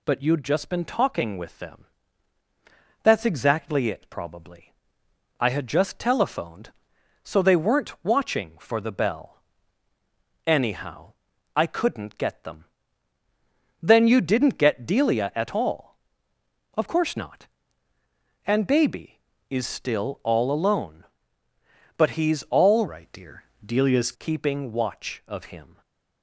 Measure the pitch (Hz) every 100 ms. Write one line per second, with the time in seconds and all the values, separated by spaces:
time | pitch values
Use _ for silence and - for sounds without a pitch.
0 | - 139 143 160 135 151 - 175 170 -
1 | 262 - 117 95 85 _ 85 76 _ _
2 | _ _ _ _ _ _ _ _ _ _
3 | 214 220 233 151 135 156 - 147 120 95
4 | - - 85 85 85 87 _ _ _ _
5 | _ _ _ _ 123 135 123 147 196 -
6 | 233 262 180 - 85 85 110 _ _ _
7 | _ _ - 202 180 175 170 285 - -
8 | 180 254 262 - 85 80 - 113 104 98
9 | 104 78 78 _ _ _ _ _ _ _
10 | _ _ _ _ - 151 120 95 95 76
11 | 90 _ _ _ _ - 165 - 233 -
12 | 104 - 110 _ - 78 - _ _ _
13 | _ _ _ _ _ _ _ _ 165 226
14 | 226 247 160 226 269 - 147 - 117 220
15 | 285 120 98 113 117 202 240 - - _
16 | _ _ _ _ _ _ _ - - 349
17 | 339 - 78 - - _ _ _ _ _
18 | _ _ _ _ - 214 185 294 285 90
19 | 85 _ _ _ _ 131 123 - - 107
20 | 113 - - 113 127 147 190 202 90 78
21 | - _ _ _ _ _ _ _ _ -
22 | 151 165 156 151 - 135 190 226 196 82
23 | 82 - 85 71 _ _ 104 120 135 127
24 | 117 - - 156 147 143 135 110 110 -
25 | - - - 101 - 85 76 87 _ _
26 | _ _